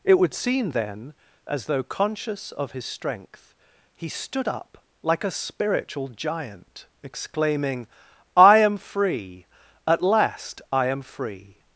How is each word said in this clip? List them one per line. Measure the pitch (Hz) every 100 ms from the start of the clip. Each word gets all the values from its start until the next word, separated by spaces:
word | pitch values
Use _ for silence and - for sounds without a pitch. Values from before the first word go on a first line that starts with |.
It | - 185
would | 175
seem, | - 240 262 208
then, | 120 104 104 127 - _ _ -
as | 143
though | - 139
conscious | 127 - 208 214 - 202 -
of | - 139
his | 131
strength, | - - 151 107 90 - _ _ _ _ _
he | _ 165
stood | - - 262 226
up | 123 - - _ _
like | 156 165
a | 214
spiritual | - - _ 208 175 - 147 135
giant, | 113 - 165 127 98 - - - _
exclaiming, | 139 - - 156 151 147 139 127 117 _ - _ _
"I | - 190 214
am | 214 208
free! | - 202 196 131 95 90 - _ _ _ -
At | 165
last | 180 220 139 - - - -
I | 135 127
am | 135
free!" | 135 - 120 95 95 - _